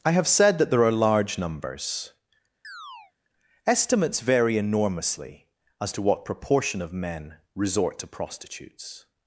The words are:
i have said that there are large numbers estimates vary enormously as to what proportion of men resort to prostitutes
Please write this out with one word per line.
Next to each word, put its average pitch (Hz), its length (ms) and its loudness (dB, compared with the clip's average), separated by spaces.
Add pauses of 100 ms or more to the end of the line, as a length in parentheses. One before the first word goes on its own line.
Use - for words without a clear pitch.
i 160 80 2
have 175 160 2
said 202 300 6
that 160 140 2
there 120 120 6
are 113 80 6
large 110 460 2
numbers 76 760 -8 (1500)
estimates 214 540 0
vary 117 360 2
enormously 101 920 -2 (300)
as 104 140 -6
to - 80 -6
what 101 240 2
proportion 117 560 -2
of 82 100 -8
men 85 460 -8 (180)
resort 95 440 -2
to - 80 -12
prostitutes - 1000 -14 (220)